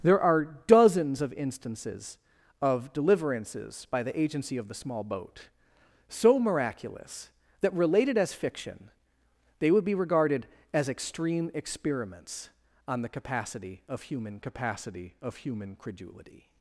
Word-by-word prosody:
There 185 +4 +7
are 160 -4 +5 0.2
dozens 185 -12 +8
of 145 -4 -2
instances 130 -5 -8 0.4
of 130 -1 0
deliverances 150 - 0
by 130 - -1
the 130 +6 -5
agency 145 -4 -2
of 120 -4 -7
the 110 - -12
small 115 -4 -7
boat, 100 -3 -10 0.6
so 240 +4 +6
miraculous 120 - -3 0.3
that, 195 -1 +2
related 200 - +3
as 190 -4 +2
fiction, - - -8 0.7
they 155 - +3
would 215 - +5
be 205 0 +1
regarded 155 - +2 0.3
as 145 -3 +1
extreme 165 +4 -3
experiments 125 - -6 0.4
on 125 -2 -3
the 120 - -7
capacity 105 -6 -7
of 130 - -8
human 110 -9 -8
capacity 90 -3 -8
of - - -9
human 105 -8 -9
credulity. 105 -2 -16
140 Hz, 130 wpm, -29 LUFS, 115-165 Hz, 0.7 s, dozens